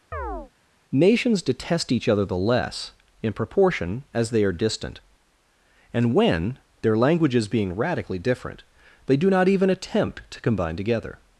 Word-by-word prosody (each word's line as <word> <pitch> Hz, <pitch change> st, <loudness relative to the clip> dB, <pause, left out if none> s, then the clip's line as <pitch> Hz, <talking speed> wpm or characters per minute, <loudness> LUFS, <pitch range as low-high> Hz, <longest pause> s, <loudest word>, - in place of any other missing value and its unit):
Nations 205 Hz, -, +4 dB
detest 150 Hz, +4 st, -2 dB
each 115 Hz, -, 0 dB
other 105 Hz, -1 st, +3 dB
the 90 Hz, -1 st, -4 dB
less, 115 Hz, +6 st, -1 dB, 0.3 s
in 110 Hz, -2 st, -2 dB
proportion 125 Hz, -, 0 dB
as 115 Hz, -1 st, -1 dB
they 110 Hz, -3 st, +2 dB
are 95 Hz, -, +2 dB
distant; 110 Hz, +6 st, -4 dB, 0.9 s
and 120 Hz, 0 st, +1 dB
when, 100 Hz, +8 st, +2 dB, 0.2 s
their 110 Hz, -1 st, +2 dB
languages 125 Hz, -3 st, +3 dB
being 100 Hz, -5 st, -2 dB
radically 95 Hz, -1 st, -3 dB
different, 125 Hz, +8 st, -4 dB, 0.5 s
they 135 Hz, -, +4 dB
do 195 Hz, +5 st, +3 dB
not 185 Hz, 0 st, +4 dB
even 195 Hz, 0 st, +4 dB
attempt 190 Hz, +2 st, -3 dB
to -, -, -14 dB
combine 90 Hz, -, -1 dB
together. 110 Hz, +3 st, -3 dB
120 Hz, 140 wpm, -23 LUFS, 105-170 Hz, 0.9 s, Nations